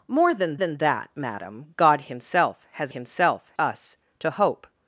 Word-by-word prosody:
"More 335 +6 +4
than 170 - -2
than 160 -1 -3
that, 150 0 0
madam, 115 - -10
God 150 -3 +6
himself 145 +6 0
has 150 -3 -5
himself 125 -3 0
us - - 0 0.2
to - - -1
hope." - - 0
150 Hz, 150 wpm, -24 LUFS, 130-170 Hz, 0.2 s, God